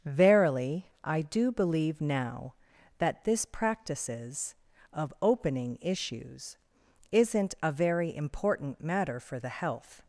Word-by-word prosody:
Verily, 160 -1 +5 0.2
I 155 0 0
do 225 +11 +1
believe 160 -8 0
now 130 -3 -3 0.4
that 165 -2 0
this 220 0 +2
practices 145 - -4 0.4
of 150 -2 -4
opening 145 - +1
issues 120 - -5 0.5
isn't 220 -3 +4
a 160 0 +1
very 170 +1 +1
important 150 -2 -2
matter 175 -6 -1
for 130 +1 -9
the 125 +1 -7
health." - - -6
160 Hz, 115 wpm, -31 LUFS, 135-195 Hz, 0.5 s, Verily